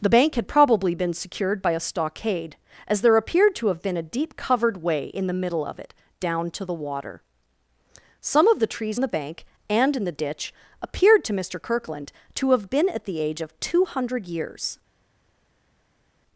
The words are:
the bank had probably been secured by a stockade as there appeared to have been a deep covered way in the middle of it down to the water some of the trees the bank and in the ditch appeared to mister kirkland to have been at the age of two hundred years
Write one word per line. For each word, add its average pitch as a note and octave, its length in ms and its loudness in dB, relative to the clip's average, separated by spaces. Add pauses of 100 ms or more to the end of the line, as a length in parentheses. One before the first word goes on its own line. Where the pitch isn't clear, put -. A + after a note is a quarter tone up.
the G3+ 80 2
bank B3+ 300 6
had A3 100 -2
probably G#3 480 4
been F3 180 -2
secured F#3+ 480 -4
by F3 120 2
a E3 80 0
stockade E3 720 -4 (320)
as G#3 140 0
there A3 160 6
appeared F4+ 400 4
to A#3 100 -2
have E3+ 160 0
been F#3 140 -2
a E3+ 60 -2
deep A#3+ 340 -6
covered A3 440 0
way D#3 260 0
in F#3+ 200 -4
the F3+ 60 -2
middle F3 320 -2
of D3 120 -8
it - 160 -16 (280)
down E3+ 300 -2
to F#3+ 140 -8
the F3 80 -4
water C#3+ 480 -8 (1000)
some D#4+ 260 4
of F#4+ 140 4
the A3 60 2
trees G#3+ 340 -4
the B3+ 80 0
bank D#3 380 -6 (240)
and B3+ 260 2
in A#3+ 80 -2
the F3+ 80 -2
ditch D3+ 420 -6 (280)
appeared G#4 440 4
to - 80 -4
mister F#3+ 240 -6
kirkland E3 540 -6 (240)
to C4+ 160 0
have G#3+ 180 2
been D#4 200 2
at - 160 -6
the D#3+ 160 -4
age D#3 200 -2
of D#3 200 -8
two F4+ 240 2
hundred B3 420 -4
years - 500 -6 (1600)